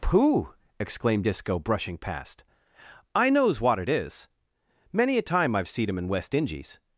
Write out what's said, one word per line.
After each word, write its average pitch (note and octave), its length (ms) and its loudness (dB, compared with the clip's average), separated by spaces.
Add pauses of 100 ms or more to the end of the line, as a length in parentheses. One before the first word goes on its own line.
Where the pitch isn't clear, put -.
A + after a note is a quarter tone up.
"Pooh!" G#3 520 2 (260)
exclaimed G#2+ 460 0
Disco, F#2+ 360 0
brushing F2+ 380 -2
past; - 460 -10 (720)
"I A#3+ 140 2
knows B3+ 320 4
wot A2+ 180 4
it F#2 100 -2
is. A2 380 -2 (640)
Many B3 260 2
a A3 40 2
time E3 340 0
I've F#2+ 140 0
seed A2 200 -2
'em F#2 100 -2
in F2+ 80 -4
West F#2 260 -2
Injies." G2 460 -4 (180)